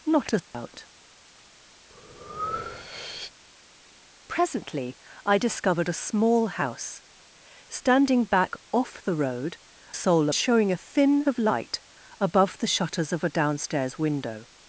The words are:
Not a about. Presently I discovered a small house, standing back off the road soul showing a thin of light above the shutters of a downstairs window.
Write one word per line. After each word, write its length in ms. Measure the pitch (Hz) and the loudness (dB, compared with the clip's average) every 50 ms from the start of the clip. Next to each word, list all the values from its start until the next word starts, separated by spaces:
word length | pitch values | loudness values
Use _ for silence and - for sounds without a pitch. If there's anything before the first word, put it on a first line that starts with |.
| _ | _
Not 280 | 311 320 294 - - - | 2 2 2 2 2 -2
a 60 | |
about. 500 | 190 - _ - 120 120 - - - - - - - - - - - _ - - - - - _ - - - - - - - - - - - - 1077 1077 1077 1077 1077 1077 1077 1077 1077 1077 1077 1077 - - - - - - - - - - - - - - - - - - - - - - - - - - - - - - | -2 -2 _ -12 -12 -12 -12 -16 -20 -20 -20 -20 -20 -20 -20 -20 -20 _ -20 -20 -20 -20 -20 _ -20 -20 -20 -20 -20 -20 -20 -20 -20 -20 -20 -20 -20 -18 -16 -8 -6 -6 -4 -4 -6 -8 -10 -12 -14 -16 -16 -16 -14 -14 -12 -12 -12 -14 -16 -16 -20 -20 -20 -20 -20 -20 -20 -20 -20 -20 -20 -20 -20 -20 -20 -20 -20 -14
Presently 680 | - - - 349 - - 240 - - - 143 127 123 131 _ - - - - - | -8 0 0 0 0 0 -8 -8 -6 -8 -6 -6 -6 -10 _ -20 -20 -20 -8 0
I 120 | 202 202 | 2 2
discovered 520 | 202 247 226 - - - 196 175 160 170 175 | 2 2 0 -2 0 0 0 0 2 0 -2
a 40 | 170 | -4
small 540 | - - - - 208 220 226 233 233 226 | -6 -6 -4 0 2 4 4 4 2 2
house, 560 | 202 - - 151 123 117 - - - - - - - - - - - - - - - - - - - | 0 -2 -4 -4 -4 -4 -8 -12 -14 -14 -16 -20 -20 -20 -20 -20 -20 -20 -20 -20 -20 -20 -20 -20 -16
standing 560 | - - - 262 247 269 277 269 262 247 233 | -16 -2 2 4 6 6 6 4 4 2 2
back 300 | - - 185 185 - - - - - | 2 2 2 2 0 -4 -16 -8 -2
off 300 | - 233 254 - - - | 0 0 0 0 -8 -8
the 140 | - 202 175 | -4 -2 0
road 420 | 151 143 131 127 123 131 170 - - - - - - - - - | 0 0 0 -2 -4 -6 -6 -8 -10 -20 -20 -20 -20 -20 -16 -14
soul 360 | - - 190 175 165 151 151 143 | -2 2 4 4 4 4 2 0
showing 360 | - - - 233 226 214 196 | 0 2 2 4 4 4 2
a 60 | 185 | 0
thin 480 | - - - - 294 277 277 285 285 294 | -2 -6 -2 2 4 4 6 4 4 2
of 120 | 294 247 - | 0 0 2
light 420 | 220 214 135 117 - - - - - - - - - - - - | 2 2 2 0 -2 -6 -10 -12 -12 -20 -20 -20 -20 -20 -4 -2
above 360 | 202 175 - 196 190 190 - - | -2 2 4 4 4 4 2 -4
the 80 | 247 | -4
shutters 440 | - - - 185 160 - - 160 - | -2 -2 -2 -2 -4 -2 -4 -4 -2
of 120 | 180 156 - | -2 -2 -2
a 60 | 165 | -2
downstairs 680 | - 170 151 147 147 143 - - - 147 131 131 - - | 0 0 0 0 0 -4 -6 -4 -4 -2 -2 -4 -2 -2
window. 480 | 156 156 147 139 127 120 110 110 113 - - - - | -2 0 0 -2 -4 -6 -8 -10 -14 -18 -20 -20 -20